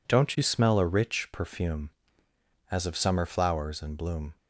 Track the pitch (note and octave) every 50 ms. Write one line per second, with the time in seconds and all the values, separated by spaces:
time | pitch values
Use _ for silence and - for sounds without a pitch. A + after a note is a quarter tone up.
0 | _ - A#2+ B2+ C#3+ - - D3+ C#3 - - - A#2 A2+ A2 G2+ F2+ E2+ F2 G2+
1 | A2+ - - - - - - - E2+ - - - F#2 E2+ D#2+ D2+ D2 D2 _ _
2 | _ _ _ _ _ _ _ _ _ _ _ _ _ _ F#2 F#2 F2 F2+ E2 -
3 | - G2 F#2 F2+ E2+ - - - F2+ F2 E2+ D#2 D2+ D2+ D2+ - D#2 D2+ D#2 D2
4 | E2 E2+ E2+ D#2 D2+ D2+ D2+ _ _